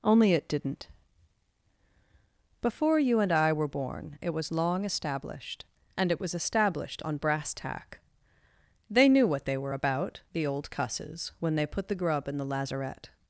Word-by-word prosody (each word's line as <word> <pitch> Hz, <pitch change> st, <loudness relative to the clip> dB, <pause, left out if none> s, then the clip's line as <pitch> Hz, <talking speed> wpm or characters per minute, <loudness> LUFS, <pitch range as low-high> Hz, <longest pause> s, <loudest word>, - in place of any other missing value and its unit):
Only 215 Hz, -3 st, +7 dB
it 160 Hz, -, +1 dB
didn't. 140 Hz, -2 st, -4 dB, 1.7 s
Before 310 Hz, +7 st, +2 dB
you 245 Hz, -6 st, +4 dB
and 205 Hz, -4 st, +2 dB
I 155 Hz, -1 st, +5 dB
were 155 Hz, -1 st, 0 dB
born 140 Hz, +1 st, -7 dB
it 175 Hz, -, -2 dB
was 160 Hz, 0 st, -4 dB
long 170 Hz, +4 st, 0 dB
established 145 Hz, -8 st, -5 dB, 0.3 s
and 185 Hz, -1 st, +2 dB
it 170 Hz, -, +1 dB
was 180 Hz, -3 st, -4 dB
established 195 Hz, 0 st, 0 dB
on 155 Hz, -1 st, -3 dB
brass 150 Hz, 0 st, 0 dB
tack. -, -, -9 dB, 0.9 s
They 250 Hz, +5 st, +8 dB
knew 265 Hz, -2 st, +7 dB
what 140 Hz, -6 st, -1 dB
they 135 Hz, 0 st, -1 dB
were 135 Hz, 0 st, -4 dB
about, 135 Hz, 0 st, -2 dB
the 160 Hz, -3 st, -1 dB
old 140 Hz, 0 st, -4 dB
cusses, 160 Hz, +3 st, -5 dB
when 160 Hz, -2 st, 0 dB
they 150 Hz, 0 st, +2 dB
put 195 Hz, +4 st, -6 dB
the 205 Hz, -, -1 dB
grub 155 Hz, -6 st, -1 dB
in 140 Hz, +1 st, -4 dB
the 140 Hz, -, -4 dB
lazarette." 135 Hz, -1 st, -5 dB
155 Hz, 165 wpm, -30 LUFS, 140-190 Hz, 1.7 s, They